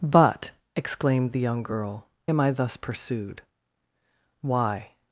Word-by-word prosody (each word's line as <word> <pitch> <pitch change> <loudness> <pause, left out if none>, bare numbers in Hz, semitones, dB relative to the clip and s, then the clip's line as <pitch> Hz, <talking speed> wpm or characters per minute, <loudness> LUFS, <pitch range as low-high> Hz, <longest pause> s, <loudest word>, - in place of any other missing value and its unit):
"But," 165 +1 +7 0.3
exclaimed 130 -3 +1
the 130 -2 0
young 120 -1 0
girl, 105 -2 -5 0.2
"am 155 -2 +3
I 140 0 +5
thus 130 -3 -1
pursued?" 115 -4 -5 1.0
"Why? 120 -7 -1
125 Hz, 115 wpm, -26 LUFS, 110-135 Hz, 1.0 s, But